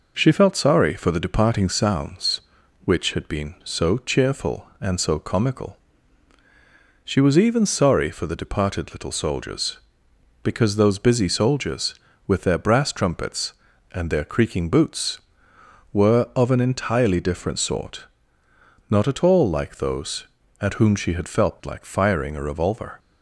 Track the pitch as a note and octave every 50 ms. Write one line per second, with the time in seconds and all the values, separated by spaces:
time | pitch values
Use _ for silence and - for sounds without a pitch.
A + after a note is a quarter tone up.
0 | _ _ _ - - D#3 D#3 - G3+ F#3+ - - - C3+ D#3+ E3+ G#2 D2+ - -
1 | - F#2+ D#2+ E2 F2 F2+ - - G#2+ A2+ A#2 G#2 G2 F2+ - - A2+ G#2 G2+ D2+
2 | C#2+ E2+ F2+ - - - - - _ _ _ _ _ _ _ _ _ - F2+ D#2+
3 | - - - E2 - _ D#2 D2 D2 D2 - _ _ - - - E2+ E2 G2+ C3
4 | _ - - C#3 B2+ C3 C#3 - - E2 A#1 - - - _ _ - G2 F#2 F2+
5 | - - D#2 D#2 _ - - F#2 A2+ C3+ C3 - - - - _ _ _ _ _
6 | _ _ _ _ _ _ _ _ _ _ _ _ _ _ _ _ _ _ _ _
7 | _ - - C#3 C#3 C#3+ C3+ E3 G#3+ A#3 A#3 A#3 G#3+ - - - C#3+ C#3 A#2+ D#2+
8 | C#2+ D#2+ - - F2+ D#2 D#2 - - - - G#2 G2 G2 - - C#2+ - - -
9 | - C#2 - - - D#2+ C#2 C2 - - G1+ - - - - - _ _ _ _
10 | _ _ _ _ _ _ _ _ _ A2 - - A#2 G#2+ G2+ G#2+ G#2 G#2 G2 G2
11 | - B2 A#2+ A#2+ G2 F2 - - G#2+ A#2+ D3 C3 - E2+ C2+ - - - - -
12 | _ _ _ _ _ - G2 F2+ - G2 E2+ D#2+ - G#2 A2 C3 D3 - - -
13 | G#2+ F2+ D#2+ - - - - - - - _ _ _ _ _ _ _ _ - F2+
14 | E2+ D#2+ D#2+ D2+ D2 _ - - A#2 - - F#2+ E2+ E2 E2 D3+ D3+ - - -
15 | - - - - _ _ _ _ _ _ _ - - - - _ _ _ - G2+
16 | G2+ G#2+ A#2 A#2+ A#2+ - - C3+ B2 A#2+ C3 B2 B2 B2+ B2+ - - - A2+ A#2+
17 | B2+ G#2+ F#2 F2 E2+ F2+ E2+ - - E2+ C2+ - - - C2 G#1 G1+ - - -
18 | - _ _ _ _ _ _ _ _ _ _ _ _ _ _ _ _ _ G#2+ G#2
19 | G#2 C#3 C3 - - F3 F#3+ F3+ D3 G2 D#2 D2 C#2+ - - - - C2+ C2 C2+
20 | - - - - - _ _ _ _ _ _ _ G#2 G2 - - A2+ G#2+ G2+ -
21 | - - E2+ F2 D#2+ - - - G#2 E2 - _ - - - - - - - -
22 | F#2+ G#2 G2 D2+ C2+ C#2+ D#2 D2 C#2+ D2 - - E2 F#2+ A2 - - - - -
23 | _ _ _ _